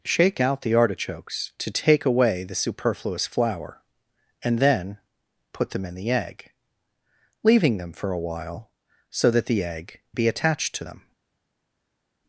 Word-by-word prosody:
Shake 180 -3 +3
out 135 +2 +1
the 115 - 0
artichokes 115 -4 0
to - - -3
take 155 -1 +4
away 120 -8 +3
the 95 +1 -10
superfluous - - -2
flour - - -3 0.6
and 120 -1 +1
then 110 -7 +2 0.6
put - - -2
them 95 - -5
in 90 - -10
the 95 +5 -6
egg, 125 0 -3 0.9
leaving 215 - +6
them 85 -2 -9
for 100 - -5
a 90 - -3
while 85 +4 -8 0.4
so - - +4
that 120 -1 +2
the 110 -6 0
egg 85 +1 -9
be 115 -1 0
attached 155 +6 +1
to - - -9
them. - - -14
115 Hz, 145 wpm, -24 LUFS, 90-130 Hz, 0.9 s, leaving